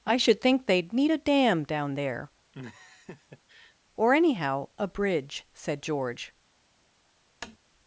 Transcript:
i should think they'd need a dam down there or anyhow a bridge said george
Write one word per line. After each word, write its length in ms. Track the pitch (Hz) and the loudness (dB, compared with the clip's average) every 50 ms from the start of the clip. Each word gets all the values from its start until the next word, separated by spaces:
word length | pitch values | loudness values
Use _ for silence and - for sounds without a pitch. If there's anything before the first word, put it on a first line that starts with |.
| _ | _
i 140 | 208 233 | 0 0
should 240 | 254 - - 214 - | 2 4 4 4 4
think 240 | - 254 262 262 - | 4 2 2 2 2
they'd 280 | - 185 180 170 175 226 | 0 0 0 0 -2 -2
need 180 | 247 285 302 | 0 2 2
a 80 | 320 | 0
dam 460 | 302 _ 294 285 277 262 233 185 160 147 | 0 _ 2 2 4 4 4 2 0 0
down 320 | - 151 151 143 143 139 | -2 -4 -4 -2 -4 -4
there 360 | 143 143 135 120 123 139 139 _ _ _ _ _ 139 131 113 - - - - - _ _ - 165 _ _ _ 147 _ _ _ _ - - _ _ _ _ _ _ | -4 -4 -4 -4 -6 -10 -12 _ _ _ _ _ -16 -16 -16 -18 -20 -20 -20 -20 _ _ -20 -20 _ _ _ -20 _ _ _ _ -20 -20 _ _ _ _ _ _
or 200 | - 214 240 269 | 0 2 4 4
anyhow 540 | 311 349 330 254 180 156 139 135 139 139 _ _ - | 4 4 4 2 0 -2 -2 -2 -4 -6 _ _ -6
a 80 | 208 180 | -6 -6
bridge 580 | _ 208 202 202 185 151 131 143 - - - _ _ | _ -4 -2 0 0 -2 -4 -6 -14 -16 -16 _ _
said 260 | - - - 151 139 | -10 -8 -8 -8 -6
george 540 | - - 151 139 131 123 120 143 - - _ _ _ _ _ _ _ _ _ _ _ _ _ _ _ _ _ _ _ _ _ _ - 226 220 _ _ _ _ _ _ | -6 -6 -4 -4 -4 -6 -6 -10 -14 -18 _ _ _ _ _ _ _ _ _ _ _ _ _ _ _ _ _ _ _ _ _ _ -18 -18 -18 _ _ _ _ _ _